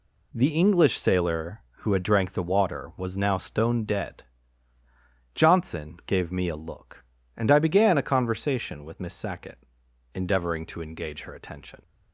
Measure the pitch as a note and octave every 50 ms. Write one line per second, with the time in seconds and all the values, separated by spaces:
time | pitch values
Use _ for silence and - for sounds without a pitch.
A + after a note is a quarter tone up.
0 | _ _ _ _ _ _ - A2+ A#2+ D#3+ D3 D#3+ F3 G#3 G3 F3 E3+ - - -
1 | - A2+ F#2+ F2+ F2 E2+ E2 D#2+ D#2+ E2+ G#2 - _ _ _ - - A2 G2 F#2
2 | F2 G#2 G#2 G2 F#2+ F2 - G2+ F2 E2+ F#2 G2+ G2 F2 - C#2 C2+ - - -
3 | F#2 F#2 F#2 G2 G2+ G2+ G2 F2+ - - _ - A2+ A#2+ A#2+ A#2 G#2+ G#2 G#2 G2+
4 | F2 - - - - _ _ _ _ _ _ _ _ _ _ _ _ _ _ _
5 | _ _ _ _ _ _ _ - D#3 D#3 F3 F#3 - - - D#2+ D2+ D#2 E2 -
6 | _ - G2+ F#2 F2 E2 F2+ F2+ F#2 F2 D#2 D#2 D#2+ D#2+ D#2+ - - _ - -
7 | _ _ _ _ _ _ _ - A2+ A2+ C#3+ D3 D3+ D#3+ D#3 G3 A3 G#3+ E3+ C#3+
8 | - - C#3 C3 B2 A2+ A2+ - - D3+ C3+ A#2+ - - E2+ D2 D2 D#2 E2 -
9 | F2+ F2 - - - G2+ F2+ - - - - _ _ _ _ _ _ _ _ _
10 | _ _ _ F#2 F#2 F2+ G2 F#2+ E2+ E2+ E2 D#2+ D#2+ - - E2+ D#2+ D#2 D#2+ E2
11 | F2 D#2 D2+ - - - C#2+ C#2 - - D#2+ C#2+ - - - - _ _ _ _
12 | _ _